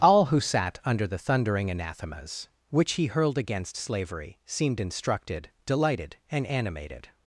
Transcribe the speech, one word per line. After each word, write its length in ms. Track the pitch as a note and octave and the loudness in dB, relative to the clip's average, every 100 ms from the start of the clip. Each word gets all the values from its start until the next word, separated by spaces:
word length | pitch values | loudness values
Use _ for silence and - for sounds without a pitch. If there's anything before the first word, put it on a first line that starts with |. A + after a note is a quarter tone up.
All 240 | E3+ G#3 | 10 8
who 140 | D3+ D3+ | 6 2
sat 400 | - A#2 F2+ - | 2 0 -2 -4
under 220 | - A2+ | -2 0
the 140 | G2+ F#2 | 0 -2
thundering 500 | - C3 A2 G2+ G2 | 0 2 2 0 0
anathemas 800 | F2+ E2 D#2+ E2 D#2 - - - _ _ | -4 -6 -8 -10 -10 -12 -12 -14 _ _
which 220 | D3 E3+ | 2 2
he 140 | - D3 | 0 0
hurled 300 | D#3+ D#3 C3+ | 2 0 0
against 380 | A2 G2+ F2+ | -2 -4 -4
slavery, 640 | - - G#2 F2+ E2 D2+ - | -8 -4 -2 -2 -6 -10 -16
seemed 340 | - - D3+ A2+ | -10 -2 0 0
instructed, 720 | F#2+ - - G#2 - F2+ F2 _ | -4 -4 -2 -2 -2 -8 -8 _
delighted, 500 | - C#3 D#3 A#2 D2+ - _ | -2 0 2 0 -6 -14 _
and 180 | D3 C3 | -4 -2
animated. 640 | C3+ G#2+ D#2 D2+ A#1+ - _ _ | -2 -2 -6 -10 -12 -16 _ _